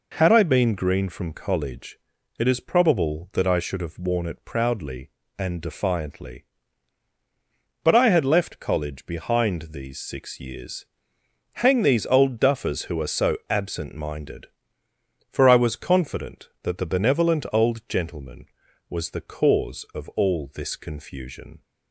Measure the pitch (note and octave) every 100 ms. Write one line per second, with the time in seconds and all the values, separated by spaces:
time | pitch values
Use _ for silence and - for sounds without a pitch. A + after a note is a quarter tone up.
0 | _ - E3 A3+ F3 C3 A#2+ G2 F#2 F#2+
1 | F#2+ - F2 - - F2+ C#2+ B1 - -
2 | _ _ _ - B2 B2+ - F3 E3+ A2+
3 | D#2+ D#2 E2+ - F#2 F2+ - F#2 E2 -
4 | F2+ F2+ E2+ - - A#2 A#2 A2+ D2 B1+
5 | B1+ _ _ - F#2 F2 D#2 - G2 F2
6 | D2+ - B1+ B1 _ _ _ _ _ _
7 | _ _ _ _ _ _ _ _ D#3+ A3
8 | B3+ F3 C3+ E3 - - - F2 D2 C#2+
9 | - E2 - A#2+ A2+ F2 D#2 D2+ C2+ C2+
10 | - C#2 - - C2+ B1+ B1 - - _
11 | _ _ _ _ _ - B3+ C4 E3+ A#2+
12 | - C3 C#3 A#2+ C3+ C#3 D#2+ C#2 - D#2+
13 | D#2 - F#2+ D#2 _ G#2 G2 - D2+ -
14 | D2+ D2+ C#2 B1 - _ _ _ _ _
15 | _ _ _ - C3 B2 A#2+ - - F#3
16 | E3 E2+ C#2 - - _ - F#2 E2+ F2+
17 | A2 C#3+ E3+ D#3+ - A2 A#2+ A2+ _ F#2+
18 | D#2+ D#2 C2 C2 - _ _ _ _ E2+
19 | - - - - D3 F#2+ B1 - - -
20 | D2 - G2 E2+ C#2 - D2 - - D2+
21 | - C2+ B1+ - - - _ _ _